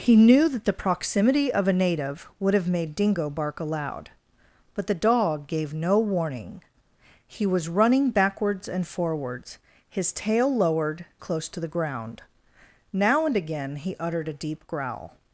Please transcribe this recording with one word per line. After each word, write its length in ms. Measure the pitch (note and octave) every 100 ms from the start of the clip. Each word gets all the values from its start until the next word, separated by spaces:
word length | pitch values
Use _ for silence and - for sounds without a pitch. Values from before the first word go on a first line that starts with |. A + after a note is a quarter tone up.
He 140 | -
knew 340 | A3 A3+ C4 D#4+
that 160 | B3+
the 160 | - F#3
proximity 720 | G3 F3 - G3+ A3 C#4+ C#4+
of 140 | G3+ F#3
a 120 | F#3
native 480 | F#3 D#3+ C#3 C#3+ - _
would 160 | G3
have 120 | G3 F3
made 280 | F3 D#3+
Dingo 340 | D3+ G#3 F#3 D3+
bark 300 | D3 D3+ -
aloud; 500 | D#3 D#3 C#3+ - D2+ _ _ _ _ _ _
but 140 | - F#3+
the 80 |
dog 500 | F3+ G#3+ A#3+ F#3+ D3+
gave 300 | C#3+ D#3+ D3+
no 240 | D#3 E3+ G#3
warning; 640 | A3 F#3 D#3+ B2+ F#2 - _ _ _ _ _ _ _
he 180 | -
was 240 | G3+ F3+ D#3+
running 400 | F3 A3+ C4 C#4
backwards 580 | G#3 G3 - G3+ G3 -
and 200 | F#3 F3
forwards, 720 | - E3+ D#3 C3 B2 - - _ _ _
his 240 | - F3
tail 400 | - G#3+ A3 C4+
lowered 540 | B3+ E3+ D#3+ D#3 D#3+ F3 _
close 340 | - D#3+ -
to 100 | -
the 80 | D#3+
ground; 540 | E3+ D#3 B2+ A2+ - - _ _ _ - _ _
now 320 | F#3 G3+ C#4+ D#4+
and 100 | G#3+
again 400 | D#3 D3+ C#3 D3
he 180 | E3+ -
uttered 300 | E3+ E3 D#3
a 100 | D3
deep 260 | D3+ D#3 -
growl. 520 | D3+ C3 A2 - - _